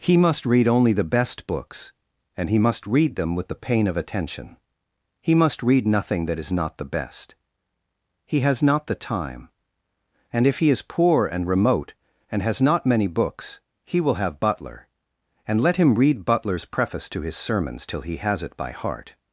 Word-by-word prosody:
He 175 Hz, -1 st, +5 dB
must 170 Hz, -6 st, +3 dB
read 120 Hz, 0 st, +5 dB
only 120 Hz, -1 st, +5 dB
the 100 Hz, -6 st, -2 dB
best 125 Hz, +1 st, 0 dB
books, -, -, -7 dB, 0.4 s
and -, -, -4 dB
he 110 Hz, -, +3 dB
must 115 Hz, +1 st, +1 dB
read 145 Hz, +8 st, +2 dB
them 85 Hz, +1 st, -2 dB
with 90 Hz, +1 st, -6 dB
the -, -, -6 dB
'pain 110 Hz, -5 st, 0 dB
of 90 Hz, -, -5 dB
attention.' 85 Hz, -, -6 dB, 0.6 s
He 165 Hz, -, +2 dB
must 160 Hz, -4 st, +3 dB
read 130 Hz, 0 st, +3 dB
nothing 100 Hz, -5 st, 0 dB
that 80 Hz, 0 st, -3 dB
is 85 Hz, +4 st, -7 dB
not 80 Hz, -3 st, -2 dB
the 75 Hz, -, -8 dB
best. -, -, -7 dB, 0.9 s
He 145 Hz, -, 0 dB
has 140 Hz, 0 st, +1 dB
not 145 Hz, +1 st, +3 dB
the -, -, -2 dB
time. 70 Hz, -, -7 dB, 0.8 s
And 120 Hz, +2 st, +2 dB
if 140 Hz, -, +2 dB
he 155 Hz, -3 st, +4 dB
is 125 Hz, -, +2 dB
poor 170 Hz, -2 st, +2 dB
and 90 Hz, +1 st, -4 dB
remote 95 Hz, +3 st, +1 dB, 0.4 s
and 105 Hz, -, -2 dB
has 110 Hz, +6 st, -2 dB
not 150 Hz, +2 st, +3 dB
many 110 Hz, -6 st, +3 dB
books, 85 Hz, -, -4 dB, 0.2 s
he 175 Hz, -, -1 dB
will 150 Hz, -5 st, +2 dB
have 90 Hz, -8 st, -4 dB
Butler, -, -, -3 dB, 0.6 s
and 110 Hz, +1 st, 0 dB
let 175 Hz, +6 st, +3 dB
him 160 Hz, -10 st, +5 dB
read 140 Hz, +6 st, +3 dB
Butler's 105 Hz, -7 st, 0 dB
Preface -, -, -4 dB
to -, -, -5 dB
his -, -, -5 dB
Sermons -, -, -3 dB
till -, -, -6 dB
he 85 Hz, 0 st, -7 dB
has 105 Hz, -2 st, -2 dB
it -, -, -9 dB
by -, -, -7 dB
heart. -, -, -8 dB
115 Hz, 195 wpm, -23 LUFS, 90-140 Hz, 0.9 s, He